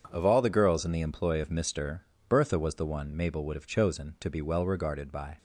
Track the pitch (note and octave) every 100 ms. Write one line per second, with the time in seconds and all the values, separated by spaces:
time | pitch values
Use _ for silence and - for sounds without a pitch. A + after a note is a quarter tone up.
0 | - - F2+ B2 A#2+ G#2+ G2+ D#2+ E2+ E2
1 | D#2+ - F2 D#2 D2+ E2 D#2 - C#2+ E2
2 | _ _ _ C3 D3 F2 D#2 - D#2 D2+
3 | D2 D#2 E2+ D#2 D2+ D2+ - - G#2 C#2+
4 | D2 E2+ - D2+ D2+ E2+ F2+ F#2+ D#2 C#2+
5 | C#2 C#2+ C#2+ D2+